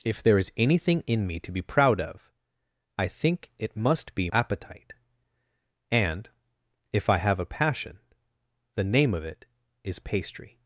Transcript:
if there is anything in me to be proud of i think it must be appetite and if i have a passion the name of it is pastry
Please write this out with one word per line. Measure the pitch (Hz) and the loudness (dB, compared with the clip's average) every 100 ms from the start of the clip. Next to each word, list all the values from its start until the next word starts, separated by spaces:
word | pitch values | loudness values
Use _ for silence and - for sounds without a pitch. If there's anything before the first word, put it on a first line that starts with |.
if | 117 107 | -4 2
there | 117 101 | 4 4
is | 92 - | 2 0
anything | 120 170 - 170 | 2 4 2 -2
in | - 117 95 | 0 -2 -2
me | 82 | -6
to | - | -6
be | 92 | -8
proud | - - 139 98 | -2 2 4 2
of | 76 - _ _ _ _ _ _ _ - | -2 -10 _ _ _ _ _ _ _ -4
i | 92 | -4
think | - 160 175 - _ | 0 -2 -2 -8 _
it | 110 | -8
must | 107 120 160 - | -2 0 0 -2
be | - 87 | -4 0
appetite | 113 120 - - - _ - _ _ _ _ _ _ _ _ _ | 0 0 -6 -8 -20 _ -20 _ _ _ _ _ _ _ _ _
and | 120 90 82 117 _ _ _ _ _ _ | 0 0 -4 -10 _ _ _ _ _ _
if | 104 - | -2 2
i | 92 | 2
have | 101 92 | 2 0
a | 90 | -4
passion | - 156 - - - _ _ _ _ _ _ _ | -2 -2 -2 -10 -16 _ _ _ _ _ _ _
the | - | -4
name | 98 123 147 | 0 2 2
of | 87 | 0
it | 78 - - _ _ _ | -6 -12 -20 _ _ _
is | 98 - | -10 -10
pastry | - 101 - - - _ | -4 -4 -4 -14 -20 _